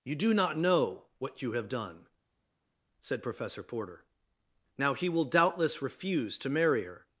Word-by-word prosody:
"You 140 +3 -4
do 220 +9 +3
not 185 -6 +3
know 175 +2 +2
what 135 +1 -8
you 120 - -2
have 115 -3 -3
done," 95 -9 -7 0.9
said - - -4
Professor - - -6
Porter. - - -9 0.7
"Now 140 +1 +3
he 180 +5 -1
will 165 -2 +1
doubtless 165 +1 +4
refuse 135 - -2
to 135 - -3
marry 160 - +3
her." 90 0 -16
150 Hz, 160 wpm, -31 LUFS, 125-170 Hz, 0.9 s, doubtless